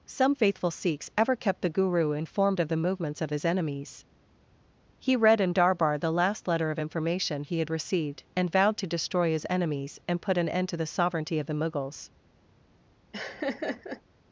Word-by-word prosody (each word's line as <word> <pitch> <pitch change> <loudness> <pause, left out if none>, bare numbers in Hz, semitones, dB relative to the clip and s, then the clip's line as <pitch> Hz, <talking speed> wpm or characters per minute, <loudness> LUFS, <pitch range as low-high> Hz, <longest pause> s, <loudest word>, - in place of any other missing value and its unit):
Some 270 +1 +2
faithful 200 -8 +2
Sikhs 160 -2 -3
ever 225 +4 +4
kept 205 -5 -2
the 180 - +1
Guru 175 -3 +2
informed 190 +6 0
of 170 - +2
the 160 +1 -1
movements 170 -3 -2
of 160 - -2
his 150 +1 -3
enemies. 160 -5 -2 0.9
He 260 -1 +2
read 225 -2 +6
in 185 -2 +2
darbar 175 -4 +3
the 160 +2 -1
last 180 +6 +1
letter 165 -2 +1
of 155 - -3
information 160 0 -2
he 165 +3 -3
had 160 -1 -2
received, 160 -2 -2
and 180 -1 +1
vowed 200 +4 +4
to 195 - -3
destroy 170 0 0
his 160 -1 -2
enemies 155 -6 -2
and 175 0 -1
put 190 -3 0
an 170 -2 +2
end 185 +2 -1
to 170 - -4
the 165 - -2
sovereignty 165 -1 -1
of 150 - -5
the 155 - -3
Mughals. 150 -3 -4
170 Hz, 175 wpm, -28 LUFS, 155-185 Hz, 0.9 s, read